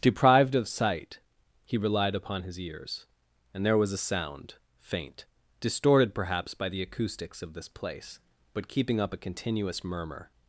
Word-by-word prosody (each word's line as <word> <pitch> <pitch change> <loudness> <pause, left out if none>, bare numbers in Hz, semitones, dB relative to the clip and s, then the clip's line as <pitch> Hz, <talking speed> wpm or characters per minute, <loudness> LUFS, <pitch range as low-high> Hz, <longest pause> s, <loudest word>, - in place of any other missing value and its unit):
Deprived 130 +1 +8
of 120 -6 +2
sight, - - -2 0.4
he 95 - -2
relied 105 -2 +2
upon 95 -2 -4
his 90 -1 -10
ears. 85 -4 -8 0.5
And 95 - -5
there 110 +1 +5
was 105 -2 +3
a 100 - -3
sound, 80 -9 -4 0.2
faint, - - -7 0.3
distorted 135 -7 +5
perhaps 90 -2 -3
by 95 - -3
the 95 +1 -4
acoustics 95 0 -6
of 80 -3 -11
this 85 - -11
place, - - -10 0.4
but - - -5
keeping 125 -4 0
up 100 - -1
a - - -7
continuous 100 0 -4
murmur. 85 -6 -8
100 Hz, 160 wpm, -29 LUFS, 90-110 Hz, 0.5 s, Deprived